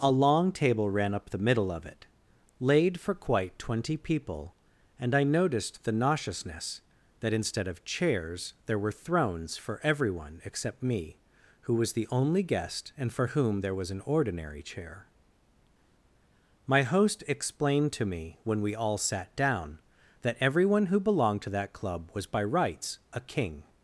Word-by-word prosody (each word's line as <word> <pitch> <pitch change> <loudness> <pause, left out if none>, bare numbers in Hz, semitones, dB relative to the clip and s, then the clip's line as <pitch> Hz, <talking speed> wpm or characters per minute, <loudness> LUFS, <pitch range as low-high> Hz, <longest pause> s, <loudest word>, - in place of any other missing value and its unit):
A 135 - +7
long 145 +7 +6
table 120 - +2
ran 100 0 +1
up 100 - -6
the 100 - -5
middle 105 -2 +3
of 85 -2 -6
it, - - -17 0.5
laid 150 +8 +5
for 200 +4 -2
quite 95 - -1
twenty 120 +7 -3
people, 150 - -4 0.4
and 125 +1 -2
I 140 0 +6
noticed 165 +6 +1
the 115 - 0
nauseousness 125 - -1 0.4
that 110 -1 -1
instead 110 -2 -1
of 90 -1 -9
chairs 90 - -1
there 110 -2 0
were 105 +1 -1
thrones 100 - -1
for 105 - -7
everyone 90 - 0
except - - -6
me, 115 -11 -3 0.4
who 120 - 0
was 115 -1 +2
the 115 -1 -2
only 145 +10 +3
guest 180 - -3
and 125 -6 -3
for 125 -2 0
whom 115 -9 +1
there 95 -1 -2
was 95 -1 -4
an 95 0 -6
ordinary 85 - -1
chair. - - -13 1.6
My 135 +1 +6
host 205 +9 +3
explained 145 0 +1
to 115 - -1
me 85 -5 -7
when 110 -2 0
we 105 +1 -1
all 110 -2 -1
sat 95 0 -1
down 95 - 0 0.4
that 120 -1 -1
everyone 190 +9 +5
who 200 +3 +4
belonged 160 - +3
to - - -7
that 100 -1 -3
club 85 -4 -7
was 100 -3 -5
by 105 -2 -1
rights 105 - 0 0.2
a - - -6
king. 75 -1 -4
115 Hz, 165 wpm, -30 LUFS, 95-145 Hz, 1.6 s, A